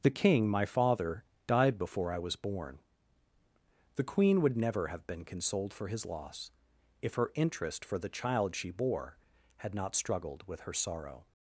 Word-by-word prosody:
The 140 Hz, -, +9 dB
King, 135 Hz, -, +5 dB
my 100 Hz, 0 st, +2 dB
father, 120 Hz, -10 st, +2 dB, 0.2 s
died 125 Hz, 0 st, +5 dB
before 90 Hz, -1 st, -3 dB
I 90 Hz, -, -3 dB
was 85 Hz, -1 st, -2 dB
born. 90 Hz, -10 st, -7 dB, 1.2 s
The 140 Hz, -, +1 dB
Queen 195 Hz, +5 st, +5 dB
would 140 Hz, -6 st, +4 dB
never 115 Hz, -4 st, +1 dB
have 85 Hz, +1 st, -10 dB
been 85 Hz, -1 st, -8 dB
consoled 95 Hz, +3 st, -2 dB
for 105 Hz, -, -7 dB
his 110 Hz, +1 st, -5 dB
loss -, -, -9 dB, 0.5 s
if -, -, -4 dB
her 120 Hz, -, +1 dB
interest 160 Hz, +1 st, -1 dB
for -, -, -3 dB
the -, -, -6 dB
child 105 Hz, -7 st, -1 dB
she 90 Hz, -, -4 dB
bore 125 Hz, +8 st, -3 dB, 0.4 s
had 105 Hz, -1 st, -7 dB
not 95 Hz, -1 st, -3 dB
struggled -, -, -1 dB
with -, -, -10 dB
her -, -, -9 dB
sorrow. 80 Hz, -4 st, -3 dB
105 Hz, 175 wpm, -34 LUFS, 90-125 Hz, 1.2 s, The